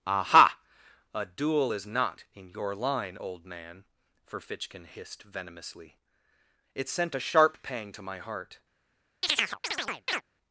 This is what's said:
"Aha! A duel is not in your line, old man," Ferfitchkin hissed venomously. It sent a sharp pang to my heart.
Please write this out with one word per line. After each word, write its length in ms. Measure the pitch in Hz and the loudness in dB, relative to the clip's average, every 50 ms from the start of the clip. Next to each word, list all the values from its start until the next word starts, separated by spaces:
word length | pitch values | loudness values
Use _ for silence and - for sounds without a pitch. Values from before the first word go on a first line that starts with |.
| _ | _
"Aha! 520 | 95 98 98 92 - - 165 131 - - _ _ _ - - - - - _ _ _ - | 0 0 0 2 10 10 10 10 10 6 _ _ _ -20 -20 -20 -20 -20 _ _ _ -6
A 120 | 107 104 | -6 -6
duel 480 | 92 90 - 143 156 156 147 139 123 | -6 -4 -2 0 2 2 2 2 2
is 140 | 110 101 95 | 0 -4 -4
not 380 | 104 107 127 123 95 - - - _ _ | -4 -2 -2 -2 -2 -4 -10 -20 _ _
in 160 | 101 95 90 | -18 -18 -12
your 240 | 90 107 104 101 101 | -8 -4 -4 -4 -2
line, 440 | 98 117 139 139 123 107 92 92 | -2 -2 -2 -2 -2 -4 -6 -8
old 300 | 92 107 95 92 87 82 | -8 -8 -8 -8 -10 -12
man," 400 | 92 90 87 82 82 87 95 95 _ _ _ _ _ _ _ _ | -12 -12 -12 -12 -14 -16 -18 -20 _ _ _ _ _ _ _ _
Ferfitchkin 580 | _ - 98 - - 107 95 - - - 90 85 | _ -10 -10 -8 -8 -10 -10 -10 -12 -12 -16 -16
hissed 380 | 82 - 107 92 - - - - | -16 -14 -14 -14 -14 -16 -18 -18
venomously. 720 | 104 95 95 90 90 85 85 82 - - 87 82 78 - _ _ _ _ _ _ _ _ _ _ _ _ _ _ _ _ | -10 -10 -10 -10 -10 -14 -14 -14 -14 -14 -14 -18 -18 -20 _ _ _ _ _ _ _ _ _ _ _ _ _ _ _ _
It 140 | - 131 - | -8 -6 -4
sent 260 | - - 175 160 - | -2 -2 -2 -2 -2
a 60 | 131 | -6
sharp 420 | - - - 165 156 151 - - | -6 4 8 8 8 8 6 -4
pang 300 | - - 131 117 107 104 - | -10 -8 -8 -8 -8 -10 -12
to 80 | - | -12
my 160 | 98 95 95 | -10 -10 -10
heart. 420 | 90 87 110 110 98 92 _ - - _ _ _ _ _ _ _ _ _ _ _ _ - 349 403 - 214 170 - 170 - - 254 - - 202 202 135 _ - 381 - - _ _ _ _ _ | -10 -8 -8 -8 -8 -10 _ -18 -20 _ _ _ _ _ _ _ _ _ _ _ _ 0 0 2 2 0 -2 -6 -10 -6 -6 -4 -4 -4 -6 -6 -6 _ -4 -4 -4 -6 _ _ _ _ _